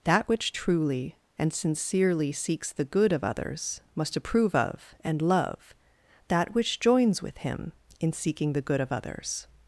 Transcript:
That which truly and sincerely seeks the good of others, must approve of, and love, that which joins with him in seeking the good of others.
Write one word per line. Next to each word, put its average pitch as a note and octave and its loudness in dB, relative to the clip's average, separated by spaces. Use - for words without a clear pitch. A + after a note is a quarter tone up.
That F3+ 2
which - -2
truly D3 0
and D#3 0
sincerely E3 0
seeks - -4
the D3 -2
good G3+ 4
of D3+ 0
others, - -6
must D#3 -4
approve A3 2
of, - -2
and D#3 -2
love, E3+ 0
that F3 0
which A#3 0
joins A#3+ 4
with - -12
him - -6
in D#3+ 0
seeking D3+ -2
the C#3+ 0
good C#3 -2
of C3 -2
others. - -8